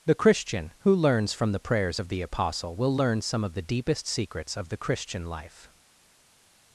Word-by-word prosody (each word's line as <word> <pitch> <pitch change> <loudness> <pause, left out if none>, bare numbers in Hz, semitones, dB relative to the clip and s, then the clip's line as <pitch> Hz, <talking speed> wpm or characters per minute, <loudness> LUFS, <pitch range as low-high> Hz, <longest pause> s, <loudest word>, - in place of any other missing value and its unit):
The 155 - +6
Christian 95 - +3
who 195 -1 +7
learns 130 - +3
from 115 -3 0
the 95 - -2
prayers 100 -7 0
of 100 -6 -5
the 95 -2 -3
Apostle 85 0 -3
will 130 +5 +1
learn 120 -6 +2
some 115 -1 -1
of 100 -5 -5
the 95 - -5
deepest 125 - -2
secrets - - -3
of - - -8
the - - -6
Christian 85 - -4
life. 85 -1 -12
105 Hz, 185 wpm, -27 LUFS, 85-130 Hz, -, who